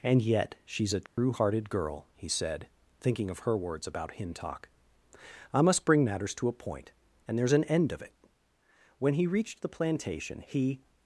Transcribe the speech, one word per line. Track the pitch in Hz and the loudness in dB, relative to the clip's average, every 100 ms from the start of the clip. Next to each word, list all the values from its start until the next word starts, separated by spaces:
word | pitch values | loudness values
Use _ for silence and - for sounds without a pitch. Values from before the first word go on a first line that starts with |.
"And | 127 127 | 4 4
yet | 110 107 - - | 4 2 0 -8
she's | - - 104 | -12 -2 -2
a | 101 | -2
true | - - 127 | -4 -2 0
hearted | 117 104 110 104 | 2 2 2 -2
girl," | 101 78 73 - | -4 -4 -6 -14
he | _ 80 | _ -6
said, | - 82 76 - _ _ _ | -4 -2 -6 -10 _ _ _
thinking | 127 117 98 | -2 -2 -4
of | 90 | -4
her | - | -2
words | 110 87 80 | -2 -2 -6
about | - 80 80 | -8 -8 -8
Hintock. | - 90 80 82 - - _ _ _ _ - - - - | -8 -8 -6 -8 -10 -16 _ _ _ _ -20 -20 -20 0
"I | 127 | 4
must | 170 180 | 4 4
bring | - 151 | 4 6
matters | 123 98 98 | 4 0 -4
to | - 120 | -2 -2
a | |
point, | 117 - 69 - _ _ _ - | -2 -10 -10 -12 _ _ _ -4
and | 113 | 0
there's | 123 | 4
an | 147 | 4
end | 151 160 143 | 4 2 2
of | 78 | -2
it." | - _ _ _ _ _ _ _ _ _ | -12 _ _ _ _ _ _ _ _ _
When | 139 | 0
he | 143 175 | 2 0
reached | 196 220 - | 0 -2 -8
the | 170 | -10
plantation | - 165 156 - 78 - - | -2 0 0 -2 -8 -8 -12
he | - 139 131 135 _ _ | -4 0 0 -2 _ _